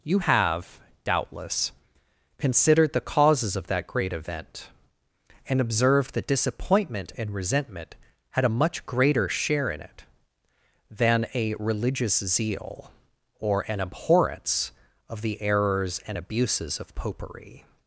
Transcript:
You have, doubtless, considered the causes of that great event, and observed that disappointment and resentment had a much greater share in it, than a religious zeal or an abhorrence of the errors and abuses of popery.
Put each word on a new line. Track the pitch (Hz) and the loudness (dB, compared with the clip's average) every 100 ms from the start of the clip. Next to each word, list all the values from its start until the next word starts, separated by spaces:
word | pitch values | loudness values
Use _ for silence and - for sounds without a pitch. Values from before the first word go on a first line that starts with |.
You | 143 190 | 2 0
have, | 165 120 90 82 - - - _ | 4 4 4 0 -6 -20 -20 _
doubtless, | - 90 - 85 85 - - - _ _ _ _ _ _ | 0 0 0 -10 -6 -4 -4 -8 _ _ _ _ _ _
considered | 139 - - 156 156 | 0 2 4 6 4
the | 131 | 2
causes | - - 147 147 110 92 | 0 4 4 4 0 -4
of | - | -2
that | 92 - | -4 -2
great | 127 92 | -4 -2
event, | 85 80 80 - - - _ _ _ _ _ _ - - | -4 -6 -8 -10 -18 -18 _ _ _ _ _ _ -20 -2
and | 131 | 0
observed | 117 110 131 139 131 | 2 4 6 4 2
that | 120 - | -6 -2
disappointment | 139 131 - - 196 170 107 90 - | 0 -2 -4 2 2 2 -6 -8 -6
and | 107 | -6
resentment | 98 92 139 139 92 82 - - _ _ | -4 -2 -2 -2 -10 -12 -16 -20 _ _
had | - | 0
a | 127 | 0
much | 113 160 - | 2 0 0
greater | - 120 135 131 92 | -6 2 2 2 0
share | - - 151 127 | -2 -2 -2 -2
in | 78 | -6
it, | 80 - - _ _ _ _ _ _ _ _ | -10 -18 -20 _ _ _ _ _ _ _ _
than | 104 117 117 113 | 0 2 4 0
a | 127 110 | -2 -2
religious | 107 107 107 120 135 117 - | -2 -2 0 -2 0 -2 -2
zeal | 95 - 110 101 - - - - _ _ _ _ | -2 -2 -2 -4 -8 -12 -16 -20 _ _ _ _
or | 110 98 - | 0 0 0
an | 104 | -4
abhorrence | 95 - - 175 92 73 - - - _ _ _ _ | -4 -6 4 4 4 -2 -6 -4 -6 _ _ _ _
of | 110 | -6
the | 110 101 | -4 -2
errors | 104 104 101 95 95 87 - | 0 2 2 2 -2 -6 -8
and | 87 | -8
abuses | - 110 123 - 78 - | -4 -2 0 -2 -4 -8
of | - | -6
popery. | - 110 - - - 95 - _ _ | -6 -6 -6 -10 -12 -16 -20 _ _